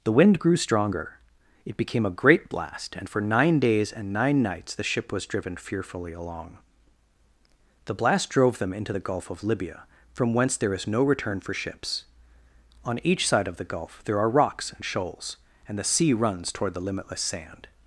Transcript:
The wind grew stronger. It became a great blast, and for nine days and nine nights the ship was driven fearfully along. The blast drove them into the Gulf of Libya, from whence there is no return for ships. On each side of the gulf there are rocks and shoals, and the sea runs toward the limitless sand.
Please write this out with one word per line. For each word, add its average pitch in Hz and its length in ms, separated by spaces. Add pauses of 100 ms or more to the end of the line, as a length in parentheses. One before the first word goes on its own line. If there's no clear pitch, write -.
The 110 80
wind 165 280
grew 170 180
stronger. 104 600 (440)
It - 140
became 113 300
a 90 100
great - 320
blast, - 460
and 95 120
for 104 140
nine 131 380
days 110 320
and 101 200
nine 131 300
nights 90 320
the 104 100
ship - 280
was 98 160
driven 92 300
fearfully 90 540
along. 85 460 (1300)
The 113 80
blast 127 360
drove 127 280
them 92 160
into 107 200
the 98 100
Gulf 92 280
of 87 140
Libya, 95 400 (300)
from 120 200
whence 127 240
there 98 180
is - 120
no 110 160
return 113 380
for 98 120
ships. - 520 (800)
On 120 180
each 175 240
side 104 220
of 87 80
the 92 120
gulf - 360
there 104 140
are 110 100
rocks 123 420
and - 140
shoals, - 520 (300)
and 104 100
the 101 80
sea 160 280
runs 104 400
toward 95 220
the 90 120
limitless 95 360
sand. - 460 (180)